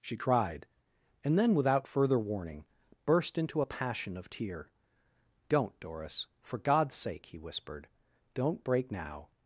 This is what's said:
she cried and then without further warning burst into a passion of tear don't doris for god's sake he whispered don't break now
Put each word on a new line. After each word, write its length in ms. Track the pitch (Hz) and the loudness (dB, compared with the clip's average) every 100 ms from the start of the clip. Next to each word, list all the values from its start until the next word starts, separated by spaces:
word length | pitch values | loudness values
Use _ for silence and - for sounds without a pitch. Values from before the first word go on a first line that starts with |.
she 160 | - 113 | -8 -4
cried 480 | - 123 95 76 - _ _ _ _ _ | 2 4 2 -4 -14 _ _ _ _ _
and 140 | 139 170 | 2 4
then 180 | 233 | 6
without 320 | 175 135 135 | 4 4 2
further 340 | - 139 135 131 | 0 0 4 2
warning 460 | 104 104 82 76 - _ _ - | 0 -4 -6 -10 -16 _ _ -8
burst 320 | - 170 - - | 2 2 2 -2
into 240 | 160 160 | -2 -2
a 60 | |
passion 520 | 139 - 127 113 - 90 | -2 -4 -4 -4 -6 -8
of 120 | 92 | -10
tear 420 | - 107 87 - _ _ _ _ _ _ _ _ | -8 -6 -6 -12 _ _ _ _ _ _ _ _
don't 300 | 147 107 _ | 0 0 _
doris 460 | 87 80 78 - - _ | -12 -10 -6 -6 -8 _
for 180 | - 113 | -10 -6
god's 360 | 143 151 147 | 2 2 2
sake 320 | - - 82 - | 0 0 -2 -12
he 120 | 82 | -14
whispered 500 | 82 - - 76 - _ _ _ _ | -8 -8 -8 -12 -14 _ _ _ _
don't 280 | - 135 208 | -2 -2 -2
break 280 | - 127 131 | 0 0 0
now 380 | 98 76 73 78 _ | -8 -8 -12 -16 _